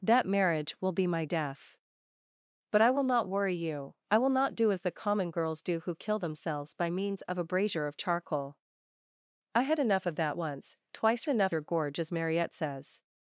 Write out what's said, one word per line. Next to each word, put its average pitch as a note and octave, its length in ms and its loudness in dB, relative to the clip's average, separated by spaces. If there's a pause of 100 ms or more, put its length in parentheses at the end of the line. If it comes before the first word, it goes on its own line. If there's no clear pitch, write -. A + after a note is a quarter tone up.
"That A3+ 240 4
marriage F3 560 0
will F#3+ 100 0
be F#3 140 0
my E3 200 0
death. D3 520 -4 (920)
But G#3+ 100 4
I A#3 80 6
will C4+ 140 2
not B3+ 260 2
worry G3 240 0
you; D#3 420 -4 (140)
I G#3+ 80 4
will C4 120 2
not C4 260 0
do A3+ 160 4
as F#3+ 100 0
the F3+ 100 -2
common G#3 380 -2
girls D#3+ 320 -2
do E3+ 200 -2
who F3 120 -4
kill G#3+ 240 -4
themselves D3+ 560 -6
by E3+ 160 -2
means F#3+ 340 -2
of F3+ 140 -4
a F3+ 60 -2
brazier F3+ 420 0
of D3 120 -6
charcoal; C#3+ 600 -2 (960)
I A#3 100 4
had D4 140 2
enough G#3+ 280 2
of D#3+ 100 0
that D#3 220 -2
once; D3+ 400 -6 (180)
twice A#3 340 0
enough G#3 280 2
your D#3+ 100 0
gorge, D3+ 380 -2
as D#3+ 120 -4
Mariette E3 420 0
says. C#3+ 480 -6 (220)